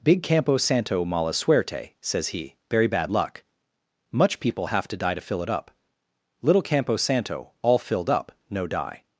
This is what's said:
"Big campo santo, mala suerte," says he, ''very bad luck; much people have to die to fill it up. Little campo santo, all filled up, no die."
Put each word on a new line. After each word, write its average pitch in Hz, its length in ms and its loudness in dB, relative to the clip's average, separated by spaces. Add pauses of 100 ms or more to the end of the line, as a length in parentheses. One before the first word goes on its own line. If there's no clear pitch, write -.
"Big 175 200 4
campo 151 340 2
santo, 110 480 0
mala 85 260 0
suerte," 98 680 0
says - 280 -4
he, 80 280 -8 (140)
''very 113 200 2
bad 87 220 -2
luck; 95 340 -2 (680)
much 160 280 2
people 110 280 -2
have 101 240 -2
to 95 80 -6
die 90 160 -2
to 82 80 -6
fill 90 200 -4
it 87 60 -4
up. 104 240 -4 (720)
Little 175 200 4
campo 127 360 0
santo, 107 540 -4 (100)
all 123 160 4
filled 92 320 -2
up, - 240 -2 (160)
no 95 180 -4
die." 71 380 -6 (140)